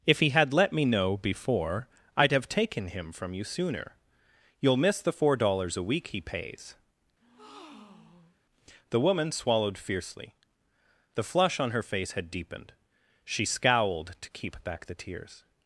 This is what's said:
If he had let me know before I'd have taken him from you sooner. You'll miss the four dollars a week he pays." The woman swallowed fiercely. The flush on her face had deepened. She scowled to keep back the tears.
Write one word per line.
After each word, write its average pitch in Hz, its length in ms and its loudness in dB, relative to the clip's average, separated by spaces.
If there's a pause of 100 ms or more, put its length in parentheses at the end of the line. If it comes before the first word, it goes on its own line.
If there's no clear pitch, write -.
If 156 140 -2
he 156 100 2
had 139 240 4
let 180 200 4
me 156 120 2
know 98 320 2
before 98 720 -2 (300)
I'd 143 140 4
have 135 180 0
taken 208 380 -2
him 85 240 -8
from 90 220 -8
you 95 100 -4
sooner. 160 520 -4 (640)
You'll 131 180 6
miss 185 240 4
the 170 120 0
four 147 220 4
dollars 95 420 2
a 92 60 -2
week 127 240 -2
he 98 140 -6
pays." - 540 -10 (2250)
The 117 100 2
woman 160 320 2
swallowed 107 460 0
fiercely. - 580 -8 (800)
The 110 80 -2
flush 180 360 2
on 123 120 0
her 113 100 -2
face 95 300 -4
had 85 180 -6
deepened. - 440 -10 (500)
She - 220 -4
scowled 98 760 2
to - 80 -14
keep - 340 -12
back 85 220 -8
the 92 80 -12
tears. - 500 -12 (220)